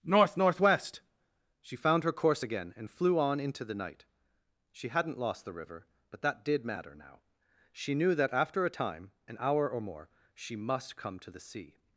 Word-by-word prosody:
North 200 +2 +6
northwest! 190 +1 +4 0.6
She - - -11
found 160 +6 +3
her 165 - +2
course 155 -4 +2
again 105 -8 -5
and 110 -1 -12
flew 180 -1 +2
on 140 -1 +2
into 140 -3 -5
the 110 - -6
night. 95 -7 -9 0.7
She - - -9
hadn't - - -1
lost - - -4
the - - -10
river, 85 0 -13 0.2
but - - -17
that 145 -1 -1
did 145 -4 0
matter 105 -10 -8
now. 75 -2 -22 0.5
She 140 - -4
knew 175 +5 +3
that 140 -5 +2
after 155 +8 +1
a 175 - +1
time 95 - -6 0.2
an 115 0 -13
hour 145 +4 +2
or 120 - -5
more 85 -6 -12 0.3
she 115 - -9
must 130 +4 -4
come 100 -2 -9
to - - -17
the - - -16
sea. - - -14
135 Hz, 195 wpm, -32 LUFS, 105-160 Hz, 0.7 s, North